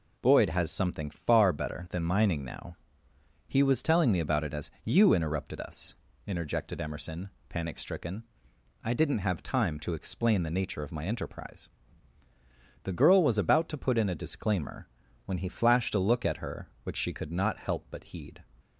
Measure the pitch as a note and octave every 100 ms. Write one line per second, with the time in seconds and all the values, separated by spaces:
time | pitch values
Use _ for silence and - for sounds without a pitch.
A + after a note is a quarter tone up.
0 | _ _ A#2+ C#3 F#2+ E2+ E2+ - F#2 -
1 | D2 - - A#2 G2 C#2+ C2+ - F2 F2
2 | E2+ F#2+ G#2+ D2+ C2 G1+ E2 - _ _
3 | _ _ _ _ _ C3+ C#3 C3 - E3
4 | C#3+ F#2 D#2 D2+ D2+ D2+ - _ A2+ D3+
5 | G#3 F#2 D#2+ D2+ - - - - - -
6 | _ _ - F2 D#2+ D#2+ - D#2 D#2 D2+
7 | - D#2+ F#2+ _ _ E2+ E2 - - E2
8 | F2 G2 - _ _ _ _ _ A#2 B2
9 | D3+ A#2 F#2 F2 - C3 G2 D2+ - D#2+
10 | - - A#2 G2+ D#2+ F2+ F#2+ - C#2+ D#2
11 | E2 A#2 D2 - - - - _ _ -
12 | _ _ _ _ _ _ _ _ - F2
13 | D3 F#3+ D3+ G#2 F2 C#3 E3+ - - A#2
14 | G2+ E2+ E2+ - A2 G2 C#2+ G1+ - _
15 | _ _ - F2+ F2+ - A#2 B2 - G#2
16 | G2 A#2+ F2 D2+ D2+ D2+ - _ - -
17 | - D#2 D#2+ F2 G2+ - - E2 _ D#2
18 | - F2 C#2+ - - - _